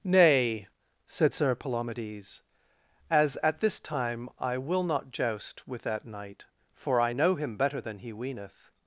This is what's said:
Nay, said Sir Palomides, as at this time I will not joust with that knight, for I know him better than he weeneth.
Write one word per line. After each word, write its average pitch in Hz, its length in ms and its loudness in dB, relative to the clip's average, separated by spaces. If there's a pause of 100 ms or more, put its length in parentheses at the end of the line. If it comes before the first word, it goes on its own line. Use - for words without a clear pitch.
Nay, 139 640 4 (400)
said - 260 2
Sir 135 220 2
Palomides, 117 840 -6 (680)
as 151 320 4
at 156 180 0
this - 200 2
time 120 500 -4 (100)
I 127 160 -2
will 160 280 -2
not 143 280 -2
joust - 560 -4
with 127 140 -8
that 110 240 -4
knight, 104 380 -12 (300)
for 127 260 2
I 120 120 2
know 156 260 2
him 131 220 -6
better 139 240 0
than 104 180 -8
he 117 140 -10
weeneth. 110 540 -10 (200)